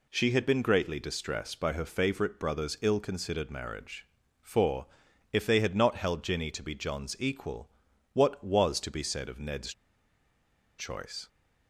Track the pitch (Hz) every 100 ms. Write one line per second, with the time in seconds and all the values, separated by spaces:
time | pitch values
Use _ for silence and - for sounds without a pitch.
0 | _ - 123 127 123 131 117 95 85 76
1 | 73 - - 58 - - 82 78 80 -
2 | 95 98 104 - 82 76 76 - 107 104
3 | - 92 - 80 71 69 60 52 - -
4 | _ _ _ _ - 117 87 65 - _
5 | _ _ _ 107 - 110 107 98 120 -
6 | 92 85 - 85 78 - 76 71 82 71
7 | 67 - 131 135 - 58 - _ _ _
8 | _ - 139 - 98 101 90 71 - 76
9 | 71 76 67 65 73 69 - - _ _
10 | _ _ _ _ _ _ _ - - 50
11 | - - - _ _ _